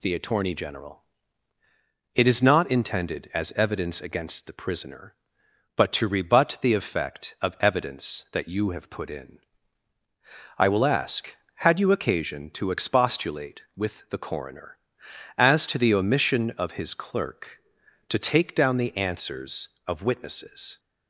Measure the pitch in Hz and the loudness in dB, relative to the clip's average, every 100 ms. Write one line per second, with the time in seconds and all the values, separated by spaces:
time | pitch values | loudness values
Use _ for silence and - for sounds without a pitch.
0 | 95 85 - 110 92 78 76 69 73 - | -2 -4 -2 -2 0 -4 -8 -10 -14 -18
1 | _ _ _ _ _ _ _ _ _ _ | _ _ _ _ _ _ _ _ _ _
2 | _ - 123 120 131 151 175 127 113 98 | _ 4 4 6 6 6 4 0 0 -4
3 | 85 76 - 82 82 - 107 98 87 85 | -4 -6 -6 -6 -4 0 0 0 -2 -4
4 | 85 87 82 - - - - 87 69 - | -6 -8 -6 -8 -10 -8 -4 -4 -6 -14
5 | 98 _ _ _ _ _ _ - 104 - | -20 _ _ _ _ _ _ 0 2 2
6 | 110 98 85 120 139 - 131 107 - - | 2 0 6 6 6 0 2 2 0 -4
7 | 69 - - - 95 - 104 90 76 67 | -4 -6 -14 -4 -4 2 2 2 -6 -8
8 | - - - 85 78 95 101 87 - - | -8 -8 -6 -6 -4 -2 -2 -4 -10 -10
9 | 73 73 65 - _ _ _ _ _ _ | -8 -10 -12 -20 _ _ _ _ _ _
10 | _ _ - - - - 98 104 139 107 | _ _ -20 -20 -20 2 2 4 2 0
11 | - - - - _ - 165 170 196 190 | -2 -8 -10 -20 _ 0 2 4 2 2
12 | - 87 76 73 76 - 98 90 - 127 | 2 0 -2 -10 -12 -6 -4 -2 2 2
13 | 123 - 85 76 73 - _ - 107 - | 2 0 -6 -6 -10 -14 _ -6 -6 -6
14 | _ 101 - 78 67 69 - - _ _ | _ -10 -6 -6 -8 -14 -18 -20 _ _
15 | - - - - 123 156 - 131 123 101 | -20 -20 -8 4 6 6 2 2 4 4
16 | 98 139 - 127 113 - 87 - 80 - | 2 0 0 0 -2 -4 -6 -6 -8 -8
17 | - 117 73 - - - _ _ _ _ | -6 -6 -6 -8 -20 -20 _ _ _ _
18 | _ 110 - 156 175 - 135 127 120 95 | _ -2 2 2 2 2 2 2 -2 -2
19 | 95 85 - 67 65 - - _ - 82 | -2 -2 -6 -8 -8 -8 -10 _ -8 -4
20 | 101 123 73 - - - - - _ _ | -2 -4 -4 -8 -8 -8 -8 -8 _ _